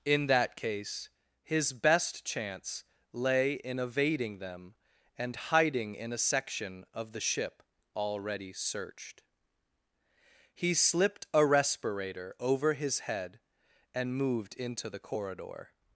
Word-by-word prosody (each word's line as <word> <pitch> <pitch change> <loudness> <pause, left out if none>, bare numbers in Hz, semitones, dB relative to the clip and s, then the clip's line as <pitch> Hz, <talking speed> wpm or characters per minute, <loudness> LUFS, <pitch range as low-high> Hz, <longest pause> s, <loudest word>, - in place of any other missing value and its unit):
In 145 0 +4
that 125 -3 +4
case, 105 -2 -5 0.3
his 155 -3 +1
best 155 +8 +3
chance - - -5 0.3
lay 130 +2 +3
in 130 -2 -6
evading 125 -4 0
them 90 +1 -12 0.4
and 125 0 -4
hiding 125 -5 +2
in 115 +2 -8
a 120 - -4
section 100 -7 0
of 115 -1 -7
the 110 - -8
ship - - -1 0.3
already 105 -2 -4
searched. - - -6 1.3
He 175 0 +1
slipped 185 +5 +5
a 150 0 +8
respirator 105 -11 +1
over 135 +5 +2
his 140 -2 -1
head - - -6 0.5
and 125 0 -2
moved 125 -7 -1
into 120 -2 -5
the 100 - -10
corridor. 95 -3 -8
125 Hz, 120 wpm, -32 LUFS, 105-140 Hz, 1.3 s, a